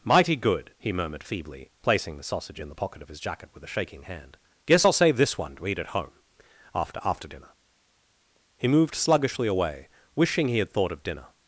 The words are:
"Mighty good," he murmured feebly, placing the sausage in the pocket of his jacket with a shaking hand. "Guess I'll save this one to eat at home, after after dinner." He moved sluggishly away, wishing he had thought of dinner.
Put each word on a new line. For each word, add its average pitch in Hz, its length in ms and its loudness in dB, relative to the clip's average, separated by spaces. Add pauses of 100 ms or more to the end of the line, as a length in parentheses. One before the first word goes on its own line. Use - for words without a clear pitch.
"Mighty 165 320 4
good," 98 420 0
he 110 140 -4
murmured 82 320 -4
feebly, 71 480 -10 (100)
placing 90 360 0
the 71 60 -16
sausage - 360 -8
in 78 100 -10
the 71 60 -16
pocket 95 260 -8
of - 60 -16
his 76 120 -16
jacket - 340 -10
with 73 100 -20
a 78 40 -16
shaking - 360 -6
hand. 73 340 -14 (280)
"Guess 170 200 6
I'll 196 100 6
save 160 240 4
this 131 200 2
one 71 180 -8
to 80 120 -8
eat 98 120 -4
at 85 80 -8
home, 80 260 -6 (640)
after - 280 -4
after 90 240 -2
dinner." 71 220 -18 (1080)
He 123 100 -2
moved 151 280 4
sluggishly 135 520 0
away, 82 420 -2 (260)
wishing 160 320 0
he 120 120 0
had 101 120 -2
thought 92 200 0
of 76 120 -12
dinner. 73 240 -8 (200)